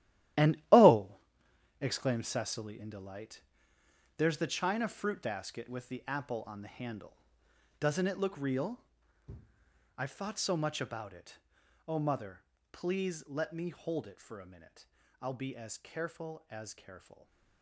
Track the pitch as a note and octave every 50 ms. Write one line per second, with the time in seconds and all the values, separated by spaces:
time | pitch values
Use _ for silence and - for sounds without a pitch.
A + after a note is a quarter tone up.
0 | _ _ _ _ _ _ _ - D3+ D3+ D#3+ - - _ - A#3+ A3 F3 A#2 G#2+
1 | G2 F#2+ - - _ _ _ _ _ _ _ _ _ _ _ _ C#3 B2+ - -
2 | - C3+ A#2+ A#2 A2+ - - B2 G#2+ - - - G#2+ G#2+ G#2 A2 G#2 G#2+ G#2 G2+
3 | F#2+ G2 F#2+ G2+ A2 - - - - _ _ _ _ _ _ _ _ _ _ _
4 | _ _ _ - D3+ E3 D3+ - E3+ - - - F#3 F3+ G3+ A3+ A#3+ G3+ - -
5 | - G#3 G3+ F#2 - A2+ G#2 F#2+ F#2 - - A#2+ A2+ - B2 B2+ B2 - C3 A#2+
6 | - - C3+ D3 C3+ - B2 A2 G#2+ G#2+ G#2 G2+ G2+ G#2 - - B2+ A#2+ A2+ G2
7 | - - - _ _ _ _ _ _ _ _ _ _ _ _ _ D3+ D3 C#3+ F3+
8 | F#3 F#3+ F#3 F#3 G3 F#3+ G3 C#3+ C#3 C3+ C3 B2+ D3 G#3 B3 - _ _ _ _
9 | _ _ _ _ _ - - - - - _ _ _ _ _ _ _ _ _ -
10 | C3 C#3 - - G3 G#3 G#3+ - - - F#3 D#3+ D3+ D3+ D3+ - C3+ G#2+ A#2 A2+
11 | A2 G2 F2 F2 - - - - _ _ _ _ _ _ _ _ _ - D#3+ D#3
12 | D3+ D3 C#3 A#2 A2 G2 F#2 - _ _ _ _ _ _ - - - F3 F#3+ F#3+
13 | F#3+ F#3 E3+ D#3 - - C#3 D3 D#3 - E3 E3 F3 F3 D3+ - - E3 E3 D3+
14 | - G2+ F#2 - - - A2+ G2+ F#2 F2 F#2 E2+ E2 - _ - - _ _ _
15 | _ _ _ _ B2 C3 C3 A2 C3+ C3+ - A#2 A2+ G#2+ - - - - - D#3+
16 | E3 D#3+ - - E3 D#3+ D#3+ - - _ A2+ A2 A2 G#2+ - - - - F#2+ F2+
17 | - - - - - _ _ _ _ _ _ _